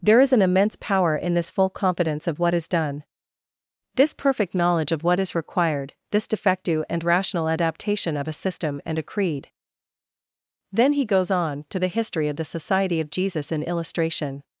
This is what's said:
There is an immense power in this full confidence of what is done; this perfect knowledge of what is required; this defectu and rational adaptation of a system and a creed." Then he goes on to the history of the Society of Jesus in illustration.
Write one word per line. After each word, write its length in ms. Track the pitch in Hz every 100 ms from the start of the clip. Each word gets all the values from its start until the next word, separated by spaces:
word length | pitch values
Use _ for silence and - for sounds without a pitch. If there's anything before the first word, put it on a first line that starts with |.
There 180 | 202 226
is 120 | 269
an 80 | 233
immense 340 | 185 180 208
power 400 | - - 196 170
in 200 | 151 175
this 160 | 170 170
full 180 | - 190
confidence 560 | - 190 175 165 151
of 140 | - 151
what 160 | 175
is 120 | 170 -
done; 360 | 170 156 143 - _ _ _ _ _ _ _ _
this 220 | - 302
perfect 400 | - 277 262 190
knowledge 360 | 180 175 170 156
of 120 | 156
what 160 | 165 180
is 160 | 190
required; 580 | 170 - - 170 147 135 _ _
this 180 | 208 -
defectu 560 | 214 202 185 - 156 -
and 140 | 170
rational 440 | 170 175 196 175 160
adaptation 720 | 160 165 - - 208 175 147
of 100 | 143
a 60 |
system 480 | 151 - - 156 143
and 140 | - 160
a 60 |
creed." 460 | - - 190 143 - _ _ _ _ _ _ _ _ _ _ _ _
Then 220 | 196 269
he 200 | 285 233
goes 160 | 190 180
on 360 | 185 165 143 147
to 80 | 185
the 160 | 180
history 340 | 220 220 165 151
of 80 | 147
the 140 | 156
Society 480 | 165 - 190 190 165
of 120 | 151
Jesus 400 | - 190 170 143
in 100 | 156
illustration. 800 | 147 170 165 - 165 - 147 139 _ _